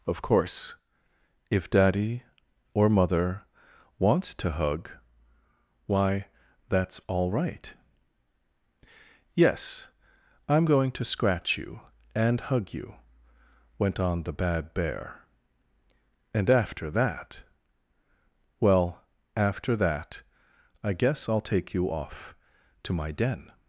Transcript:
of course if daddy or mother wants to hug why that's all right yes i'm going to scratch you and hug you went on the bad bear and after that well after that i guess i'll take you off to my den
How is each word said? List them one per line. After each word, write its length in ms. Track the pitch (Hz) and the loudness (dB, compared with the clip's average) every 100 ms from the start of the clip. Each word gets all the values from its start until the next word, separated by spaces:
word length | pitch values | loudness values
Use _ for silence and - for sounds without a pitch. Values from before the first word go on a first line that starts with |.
of 180 | - 87 | -4 -6
course 540 | - 104 85 - - - _ _ _ _ _ _ _ | 2 2 2 -4 -8 -16 _ _ _ _ _ _ _
if 180 | 101 - | -2 2
daddy 540 | 101 95 95 107 120 _ _ _ _ _ 107 | 4 4 2 -2 -6 _ _ _ _ _ 2
or 120 | 107 | 4
mother 560 | 104 90 87 87 95 _ _ _ - _ _ | 6 4 2 0 -4 _ _ _ -20 _ _
wants 380 | 95 156 - - | 2 2 -2 -4
to 160 | 90 | -4
hug 400 | 76 76 78 - - _ _ _ _ _ _ _ _ - | 0 -2 -2 -8 -20 _ _ _ _ _ _ _ _ -2
why 400 | 98 98 98 92 _ _ _ _ | 0 2 -2 -6 _ _ _ _
that's 320 | 95 92 - - | 0 0 -8 -4
all 240 | 92 90 | -2 0
right 420 | 110 170 82 - - _ _ _ _ _ _ _ _ _ _ - - - _ _ | 0 -2 -6 -18 -20 _ _ _ _ _ _ _ _ _ _ -20 -20 -20 _ _
yes 560 | - 170 - - - - _ _ _ _ _ - | 2 2 2 -8 -12 -16 _ _ _ _ _ 0
i'm 160 | 151 | 2
going 280 | 165 139 131 | 4 4 2
to 200 | - 120 | -2 -4
scratch 460 | - 107 87 - - | 0 0 0 -2 -6
you 220 | - 110 - _ _ | -8 -14 -18 _ _
and 260 | 113 113 123 | 0 0 0
hug 320 | - 127 98 | -2 -4 -2
you 260 | - - - _ _ _ _ _ _ _ _ | -10 -10 -16 _ _ _ _ _ _ _ _
went 220 | 101 - | -2 2
on 240 | 90 87 | 0 0
the 160 | 80 76 | -4 -4
bad 340 | 90 82 80 | -2 -2 -4
bear 520 | 92 82 52 - - _ _ _ _ _ _ _ _ _ _ _ | -4 -4 -4 -12 -16 _ _ _ _ _ _ _ _ _ _ _
and 160 | 110 95 | -2 4
after 400 | 127 104 - 80 | 4 2 -8 -4
that 520 | 90 123 73 - - - _ _ _ _ _ _ _ _ _ _ _ | -2 -2 -4 -14 -20 -20 _ _ _ _ _ _ _ _ _ _ _
well 420 | 107 92 87 - _ _ _ - | 4 4 2 -4 _ _ _ 0
after 400 | 101 95 - 113 | 0 0 -4 0
that 460 | 90 73 - - _ _ _ _ _ _ | 0 -2 -8 -18 _ _ _ _ _ _
i 120 | 107 | -6
guess 340 | 90 127 147 - | 0 0 0 -2
i'll 260 | 110 - | -2 0
take 200 | 98 - | -2 -2
you 140 | 92 90 | -4 -2
off 420 | 78 71 - - - _ _ _ _ | -4 -8 -14 -18 -20 _ _ _ _
to 100 | - | -6
my 180 | 87 78 | -4 -4
den 400 | 76 120 123 - _ | -2 -4 -4 -12 _